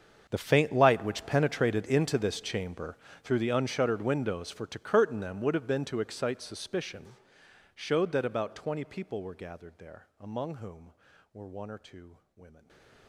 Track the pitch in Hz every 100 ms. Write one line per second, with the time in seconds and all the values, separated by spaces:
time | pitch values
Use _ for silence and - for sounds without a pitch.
0 | - - _ 101 - 143 156 123 135 113
1 | 104 104 - 143 147 - 120 107 - 135
2 | 156 131 104 - - 107 92 85 80 -
3 | - - - 123 113 123 131 - 123 107
4 | 110 143 113 87 87 - 110 - - 214
5 | 208 113 95 95 127 156 123 135 139 120
6 | 107 - 123 123 - - - 185 - 98
7 | - - _ _ - - _ - - 151
8 | 180 147 123 113 107 - 151 151 143 -
9 | - 110 92 85 90 85 85 82 82 80
10 | _ _ 101 113 151 143 107 82 82 _
11 | _ _ _ 107 101 95 104 107 - 92
12 | 85 85 _ - 87 80 78 - - -